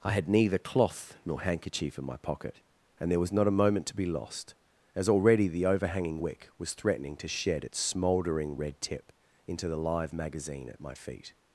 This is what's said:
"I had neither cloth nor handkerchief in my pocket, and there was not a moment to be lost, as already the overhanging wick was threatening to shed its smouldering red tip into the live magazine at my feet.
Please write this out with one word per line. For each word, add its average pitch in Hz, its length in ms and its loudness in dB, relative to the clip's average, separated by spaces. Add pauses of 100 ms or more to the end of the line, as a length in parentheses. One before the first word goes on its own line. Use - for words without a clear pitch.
"I 98 80 0
had 98 160 0
neither 101 300 6
cloth - 680 0
nor 80 160 -4
handkerchief 80 580 -4
in 69 60 -8
my 65 120 -8
pocket, - 440 -8 (380)
and 85 120 -2
there 87 80 4
was 87 120 0
not 101 160 4
a 104 40 4
moment 101 360 4
to - 80 -8
be 98 100 -2
lost, 78 500 -6 (400)
as 95 120 0
already 104 400 6
the 87 180 0
overhanging 90 580 0
wick - 360 -6
was 85 160 -8
threatening 73 440 -2
to 90 100 -10
shed 82 380 -2
its - 140 -10
smouldering 85 760 0
red 73 240 -6
tip - 320 -10 (360)
into 87 200 -6
the 80 100 -2
live 82 360 -2
magazine 73 560 -8
at - 120 -16
my 69 140 -12
feet. - 400 -14 (220)